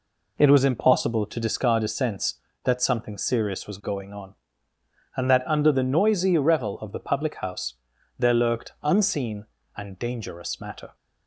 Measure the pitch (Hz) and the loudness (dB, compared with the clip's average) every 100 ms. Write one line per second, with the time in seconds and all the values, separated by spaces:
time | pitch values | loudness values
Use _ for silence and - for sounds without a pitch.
0 | _ _ _ - 143 143 135 120 127 123 | _ _ _ 2 6 8 6 2 2 2
1 | 131 113 104 - 113 - 123 113 107 - | 2 -2 -2 -2 -4 0 0 2 -2 -2
2 | 123 98 - - _ _ - 120 - 117 | -4 -2 -6 -8 _ _ -2 0 0 -2
3 | 120 104 - 123 104 98 - 101 104 98 | -4 -8 -2 0 0 -4 -8 -8 -6 -6
4 | 98 101 95 98 _ _ _ _ _ _ | -6 -12 -12 -18 _ _ _ _ _ _
5 | _ - 127 127 - 151 151 131 127 143 | _ -4 2 2 2 2 4 2 2 2
6 | 214 196 185 170 139 156 117 98 107 101 | 2 2 2 2 2 2 0 -4 -8 -8
7 | - 139 151 - 92 90 - - _ _ | -4 -2 -2 -4 -8 -6 -12 -14 _ _
8 | _ - 120 117 120 113 - _ 143 196 | _ 0 2 4 2 -2 -6 _ 0 2
9 | 202 156 120 104 101 _ _ - 104 95 | 2 -2 -4 -6 -10 _ _ -12 -10 -6
10 | 120 123 101 87 - - 104 - - _ | -4 -4 -8 -10 -10 -10 -10 -10 -14 _
11 | _ _ | _ _